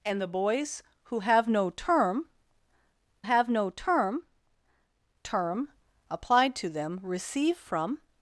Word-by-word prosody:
And 200 -1 -1
the 190 - -3
boys, 215 +12 -1 0.2
who 235 -2 -4
have 230 +1 +5
no 205 -5 +2
term 305 - +1 1.0
have 240 0 +3
no 215 -5 +1
term 330 - 0 1.0
term 185 +11 -2 0.4
applied 250 +1 +3
to 185 -8 -5
them, 155 +3 -6
receive 275 - -1
from 210 - -4
230 Hz, 115 wpm, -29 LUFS, 185-275 Hz, 1.0 s, have